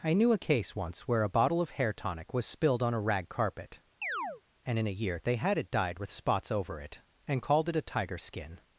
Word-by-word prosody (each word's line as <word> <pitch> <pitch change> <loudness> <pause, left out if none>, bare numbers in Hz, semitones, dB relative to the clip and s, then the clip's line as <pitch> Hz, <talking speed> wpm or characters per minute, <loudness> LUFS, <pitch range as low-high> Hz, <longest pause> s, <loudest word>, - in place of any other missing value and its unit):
"I 160 0 +3
knew 230 +6 +6
a 215 - +2
case 145 - +1
once 90 0 -5
where 120 -3 +3
a 105 - +2
bottle 120 - +4
of 170 - -2
hair 125 -6 0
tonic 90 -4 -7
was 125 -2 +2
spilled 135 -7 +2
on 120 -1 +2
a - - 0
rag 105 -5 0
carpet, - - -3 0.8
and 120 -2 -1
in 110 - +1
a 100 -3 -3
year 95 -6 -2
they 120 0 +2
had 195 - +1
it - - -2
dyed 95 -7 0
with 100 0 -7
spots - - 0
over - - -2
it - - -13 0.2
and 135 -4 -1
called 155 +5 +3
it 165 - 0
a 155 - +2
tiger - - -3
skin." 85 +4 -7
115 Hz, 240 wpm, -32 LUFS, 100-150 Hz, 0.8 s, knew